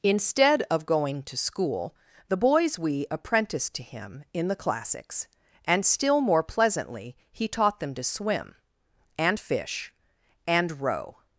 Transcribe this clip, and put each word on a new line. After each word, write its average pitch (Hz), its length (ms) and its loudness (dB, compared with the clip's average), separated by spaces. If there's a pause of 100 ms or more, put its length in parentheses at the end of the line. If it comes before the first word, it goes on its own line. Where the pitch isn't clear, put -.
Instead 269 680 4
of 156 160 0
going 143 340 0
to 135 160 -10
school, 120 580 -4 (320)
the 190 100 0
boys 285 420 4
we 147 320 0
apprenticed - 640 -2
to 131 80 -10
him 110 400 -14 (100)
in 170 140 -2
the 190 80 -2
classics; - 720 -6 (360)
and 185 220 2
still 285 360 2
more 185 200 4
pleasantly 135 760 -2 (160)
he 220 160 -4
taught 208 320 0
them 139 140 -6
to - 100 -8
swim, - 520 -4 (600)
and 175 240 0
fish, - 560 -4 (540)
and 170 320 0
row. 101 380 -2 (200)